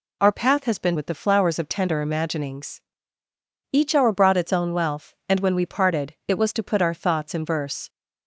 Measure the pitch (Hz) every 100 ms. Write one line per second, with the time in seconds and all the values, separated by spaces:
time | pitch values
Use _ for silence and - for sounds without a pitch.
0 | _ _ 202 - 240 285 - 214 180 170
1 | 147 156 208 202 180 160 151 - 185 156
2 | 151 156 160 156 143 135 - - _ _
3 | _ _ _ _ _ _ _ 277 294 294
4 | 247 202 190 185 170 180 175 170 165 147
5 | - _ - 190 190 180 180 - 185 165
6 | 139 _ - - 220 - - 202 170 170
7 | 190 160 147 165 160 160 139 - - _
8 | _ _